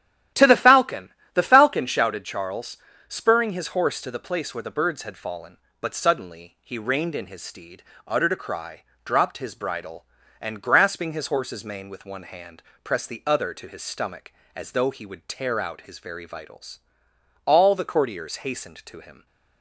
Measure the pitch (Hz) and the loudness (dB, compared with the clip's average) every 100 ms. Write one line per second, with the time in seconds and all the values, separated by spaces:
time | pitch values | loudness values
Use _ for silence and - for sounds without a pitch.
0 | _ _ _ - 269 233 254 269 - 110 | _ _ _ 4 6 8 10 8 6 -8
1 | 92 _ _ - - 262 285 190 123 - | -12 _ _ -2 8 8 8 4 -2 2
2 | 117 104 - 104 95 104 - - _ _ | 2 0 -6 -6 -4 -6 -8 -18 _ _
3 | _ - - 233 226 180 160 185 160 - | _ 0 4 4 2 -6 -6 -2 -2 -2
4 | 131 120 - 180 139 120 107 120 170 147 | -10 -10 -6 -6 -6 -8 -8 -2 -2 -4
5 | 110 92 95 87 82 95 _ _ 117 - | -12 -10 -10 -10 -14 -20 _ _ -8 0
6 | 175 165 92 82 85 _ _ 120 110 135 | 0 0 -4 -14 -20 _ _ -8 -2 -2
7 | 170 143 95 95 - - 85 90 _ - | -2 -6 -10 -14 -16 -16 -20 -20 _ -20
8 | - 117 170 185 - 85 80 80 _ _ | -4 0 0 -2 -6 -8 -8 -16 _ _
9 | - 123 175 - 123 - 95 85 82 82 | 0 2 2 -2 -12 -6 -4 -4 -8 -16
10 | _ _ _ _ 110 - 123 143 190 - | _ _ _ _ -10 -8 4 6 6 0
11 | 165 156 143 139 127 110 110 101 98 95 | -6 -6 -4 -4 -4 -10 -10 -12 -12 -14
12 | 98 95 87 90 87 82 _ _ - 127 | -12 -14 -12 -16 -16 -20 _ _ -4 -4
13 | - 113 - 151 90 - 92 95 - - | -4 -8 -2 -2 -2 -8 -14 -14 -12 -8
14 | 107 90 - _ _ - 85 127 131 - | -8 -8 -20 _ _ -14 -6 -2 -2 -4
15 | 104 90 - - 131 113 90 80 - 85 | -14 -16 -14 -8 -4 -4 -6 -10 -18 -18
16 | 90 85 85 82 80 - - - _ _ | -14 -14 -12 -14 -14 -20 -20 -20 _ _
17 | _ _ _ _ - 160 196 190 170 160 | _ _ _ _ 4 6 6 4 0 0
18 | 127 92 78 - 135 123 - 80 - 82 | 0 -4 -10 -10 -8 -10 -12 -18 -18 -18
19 | 80 69 _ _ _ _ | -18 -20 _ _ _ _